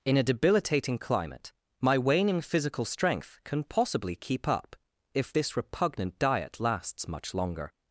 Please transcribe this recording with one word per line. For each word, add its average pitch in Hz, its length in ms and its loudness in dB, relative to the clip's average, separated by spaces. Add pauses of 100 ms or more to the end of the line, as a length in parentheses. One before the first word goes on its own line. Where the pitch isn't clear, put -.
In 135 140 2
a 135 60 4
debilitating 139 720 2
climate, 82 560 -4 (280)
my 131 160 4
waning 170 420 4
physical 147 460 -2
strength - 580 -2
can 147 220 -4
possibly 104 500 -2
keep - 320 -4
up - 300 -2 (360)
if 135 200 -2
this - 260 -2
repugnant 143 640 -4
diet 127 420 -2
lasts 110 480 -4
much 78 240 -8
longer. 87 400 -2 (180)